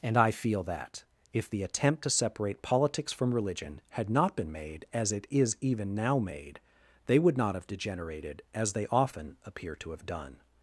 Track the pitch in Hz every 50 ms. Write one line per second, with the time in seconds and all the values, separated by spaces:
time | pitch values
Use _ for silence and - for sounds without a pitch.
0 | - 117 110 120 113 113 107 - - 113 107 98 87 95 85 78 62 - - -
1 | - _ _ _ _ _ - 110 - - - 101 95 90 - - - 143 151 151
2 | - 147 - - 120 110 - - 107 101 98 - - - 127 127 143 147 - -
3 | 143 - - - 135 123 120 117 104 98 87 - - 76 73 73 _ _ - -
4 | 107 101 113 143 170 190 - - 92 78 78 78 78 78 78 78 - _ - 117
5 | 110 98 107 101 - _ 143 139 131 113 110 _ - 131 127 110 104 98 98 107
6 | 110 123 143 135 107 90 76 73 71 - - - _ _ _ _ _ _ _ _
7 | _ - 123 147 165 180 151 131 117 104 92 92 - - 101 92 - 107 95 87
8 | 82 80 78 78 76 73 71 - - _ - 110 113 104 - 110 104 - 113 123
9 | 135 - - - 76 - - _ _ 107 - - - 82 76 - - 82 80 78
10 | - 90 87 82 71 69 69 - _ _ _ _